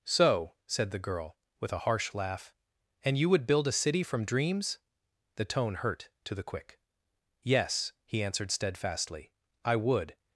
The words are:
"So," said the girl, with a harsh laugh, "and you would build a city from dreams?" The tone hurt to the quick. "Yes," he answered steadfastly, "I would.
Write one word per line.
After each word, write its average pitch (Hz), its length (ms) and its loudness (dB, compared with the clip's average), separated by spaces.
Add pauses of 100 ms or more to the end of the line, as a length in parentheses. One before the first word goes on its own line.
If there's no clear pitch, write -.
"So," 104 500 4 (120)
said 104 260 -2
the 101 80 -4
girl, 85 360 -6 (240)
with 107 120 -4
a 90 80 -4
harsh - 340 0
laugh, 95 400 -4 (500)
"and 135 140 2
you 156 120 4
would 170 160 6
build 143 220 4
a 131 40 0
city 151 320 0
from 117 220 -2
dreams?" 160 540 0 (560)
The 107 100 -2
tone 113 300 -2
hurt - 340 -4 (140)
to - 100 -6
the 98 100 -6
quick. - 360 -10 (640)
"Yes," 120 500 0 (120)
he 110 180 -2
answered 98 280 -4
steadfastly, 87 800 -4 (320)
"I 117 120 2
would. 110 400 0 (200)